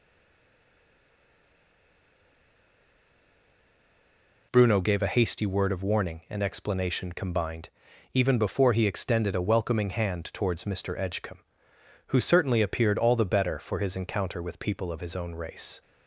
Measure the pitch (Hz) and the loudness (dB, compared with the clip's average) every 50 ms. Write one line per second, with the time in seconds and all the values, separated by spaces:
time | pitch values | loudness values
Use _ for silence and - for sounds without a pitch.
0 | _ _ _ _ _ _ _ _ _ _ _ _ _ _ _ _ _ _ _ _ | _ _ _ _ _ _ _ _ _ _ _ _ _ _ _ _ _ _ _ _
1 | _ _ _ _ _ _ _ _ _ _ _ _ _ _ _ _ _ _ _ _ | _ _ _ _ _ _ _ _ _ _ _ _ _ _ _ _ _ _ _ _
2 | _ _ _ _ _ _ _ _ _ _ _ _ _ _ _ _ _ _ _ _ | _ _ _ _ _ _ _ _ _ _ _ _ _ _ _ _ _ _ _ _
3 | _ _ _ _ _ _ _ _ _ _ _ _ _ _ _ _ _ _ _ _ | _ _ _ _ _ _ _ _ _ _ _ _ _ _ _ _ _ _ _ _
4 | _ _ _ _ _ _ _ _ _ _ - 123 123 117 107 98 90 104 101 98 | _ _ _ _ _ _ _ _ _ _ 6 6 8 8 6 4 4 2 2 2
5 | 101 90 - 123 117 - - - 110 98 92 101 98 95 98 90 98 98 107 110 | 0 2 2 2 2 2 2 0 0 0 0 0 0 0 0 -2 0 0 0 0
6 | 95 85 82 82 - _ 107 101 101 95 - - _ 107 98 92 92 90 - - | 0 -2 -6 -10 -12 _ -4 -4 -4 -4 -4 -6 _ -2 -2 0 -2 -2 -2 -4
7 | - 90 85 - - 92 82 87 82 80 80 82 82 - _ _ _ - - - | -6 -8 -6 -6 -6 -4 -2 -2 -4 -4 -6 -10 -14 -16 _ _ _ -20 -20 -20
8 | - _ _ 131 123 131 131 113 107 95 - - 135 127 107 117 110 101 - - | -20 _ _ 0 2 2 2 2 0 0 2 2 2 4 4 4 2 2 0 -2
9 | - - 117 113 110 101 92 92 90 98 110 117 - - 117 110 104 98 - 117 | 0 0 0 0 0 0 0 0 2 2 2 2 2 0 -2 0 0 -2 -2 -2
10 | 110 101 90 87 85 - - - 107 92 87 85 - 104 95 - - - 90 - | -2 -2 -2 -6 -8 -10 -6 -2 -2 -2 -2 -2 -4 -2 -2 -2 -2 -4 -4 -4
11 | 95 92 - - - - - - _ _ _ _ _ _ _ _ _ - - - | -4 -4 -6 -8 -10 -12 -16 -16 _ _ _ _ _ _ _ _ _ -20 -20 -20
12 | _ - - 131 - - 170 180 151 139 120 113 107 98 - - 117 107 104 107 | _ 0 2 2 4 6 4 4 4 2 2 2 2 0 2 0 2 2 2 2
13 | 117 120 123 113 110 90 110 101 95 90 80 73 - - 104 90 101 95 - 95 | 2 2 2 2 2 2 2 0 0 0 -4 -6 -6 -6 -4 -2 -2 -2 -2 -4
14 | 90 - - 104 98 90 - 90 85 87 - - - 107 98 - 98 87 85 80 | -4 -4 -2 -4 -4 -2 -4 -6 -6 -6 -8 -4 -4 -4 -4 -4 -4 -6 -4 -6
15 | 87 85 - 92 87 87 82 82 82 82 - - - - - - _ _ _ _ | -6 -6 -6 -6 -6 -6 -8 -8 -8 -10 -6 -6 -6 -6 -6 -8 _ _ _ _
16 | _ | _